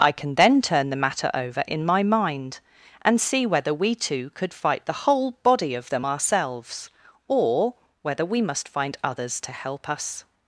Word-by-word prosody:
I 145 - +8
can 145 -1 -7
then 270 - +8
turn 140 - +2
the 135 - -3
matter 135 0 0
over 125 +2 -2
in 155 0 -3
my 180 +3 +4
mind, 165 -11 0 0.4
and 225 +2 +5
see 260 +2 +2
whether 150 -9 +1
we 200 +9 +1
two 140 - -3
could 185 +2 -6
fight - - -1
the - - -5
whole 265 -3 +3
body 245 - +4
of 120 0 -9
them 130 - -2
ourselves, 140 - -1 0.4
or 240 -2 +2 0.3
whether 150 +1 -2
we 230 +8 -1
must 185 -11 -2
find 140 -1 -4
others 125 -1 -3
to - - -9
help 135 +2 -9
us." 150 0 -5
150 Hz, 185 wpm, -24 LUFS, 135-225 Hz, 0.4 s, I